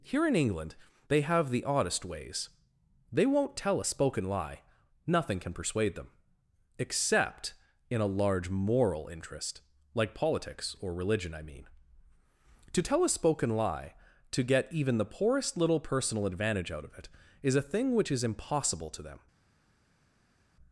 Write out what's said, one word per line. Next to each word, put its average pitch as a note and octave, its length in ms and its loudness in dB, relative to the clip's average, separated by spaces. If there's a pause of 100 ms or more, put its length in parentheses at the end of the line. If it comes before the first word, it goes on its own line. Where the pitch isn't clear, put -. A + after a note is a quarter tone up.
Here D#4 260 0
in C#4 80 4
England F2+ 400 0 (320)
they D3+ 140 4
have D#3+ 280 2
the B2 140 0
oddest C3 420 0
ways. D#2 440 -8 (600)
They D3+ 140 4
won't C#4 320 2
tell F#3+ 240 0
a - 40 -6
spoken A#2 440 0
lie, F2 340 -4 (420)
nothing C3+ 340 0
can - 140 -8
persuade G#2+ 420 0
them. C2+ 160 -14 (680)
Except - 760 0 (360)
in A#2 120 0
a G2+ 140 0
large G2 340 2
moral G2 580 2
interest, - 540 -12 (320)
like A2 220 0
politics - 640 -2
or F#2 140 -6
religion, F2+ 400 0
I D#2 80 -12
mean. D2 260 -16 (1040)
To F#3 100 2
tell D4 220 2
a F4 60 4
spoken D3+ 480 2
lie D#2+ 380 -2 (360)
to C3+ 120 0
get B2+ 280 2
even C3+ 280 0
the G#2 140 -2
poorest B3 440 0
little E3 220 4
personal A2 480 -2
advantage G2 440 0
out D2+ 140 -8
of - 80 -20
it - 160 -18 (320)
is C3+ 140 2
a C#3 60 4
thing A#3+ 340 0
which G3+ 160 2
is B2 120 0
impossible A2 680 -4
to - 100 -12
them. D2+ 200 -14 (1500)